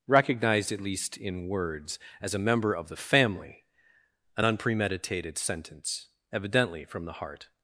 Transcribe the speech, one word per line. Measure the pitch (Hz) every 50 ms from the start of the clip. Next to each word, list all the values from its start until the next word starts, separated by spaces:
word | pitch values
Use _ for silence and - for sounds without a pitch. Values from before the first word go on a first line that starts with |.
| _
Recognized | - 131 135 135 - 127 113 117 113 107 107 101 -
at | 107 98
least | 98 101 95 92 - - -
in | - 107 101 92 90 87
words | 90 101 95 90 82 80 76 76 76 - - - - - -
as | 104 98 101
a | 98
member | 98 113 120 117 110 107 98
of | 85 82 80
the | 80
family! | - - - - 139 131 110 95 80 73 - - _ _ _ _ _ _ _ _ _ _ _ _ _ _ _ _
An | - 101
unpremeditated | 113 110 107 - 120 113 107 107 98 95 87 - - 101 90 80 82 78 -
sentence, | - - 92 82 78 - 78 73 - - - - - _ _ _ _ _
evidently | - 107 98 101 107 127 123 92 85 80 71
from | - - 90 85
the | 82 80
heart. | - - 73 73 - - _ _ _